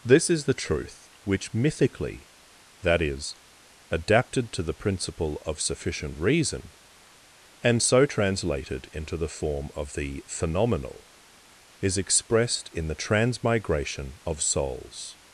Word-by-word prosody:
This 135 +9 +7
is 160 -4 +2
the 135 - +2
truth - - -5
which 95 -1 -2
mythically, 140 +4 0 0.5
that 85 0 +4
is, 70 -1 -3 0.6
adapted 115 +8 +2
to 95 - -3
the 80 - -4
principle 95 -6 -3
of - - -5
sufficient - - -3
reason, - - +1 0.9
and 120 -2 +4
so 125 +5 +8
translated 95 - -1
into 75 0 -7
the - - -3
form 75 -1 -5
of 75 - -7
the 70 -1 -6
phenomenal, 90 - -2 0.7
is 95 0 +1
expressed 115 +5 +3
in 80 -1 -5
the 80 - -5
transmigration 110 - 0
of - - -2
souls. 70 - -2
95 Hz, 120 wpm, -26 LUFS, 75-115 Hz, 0.9 s, so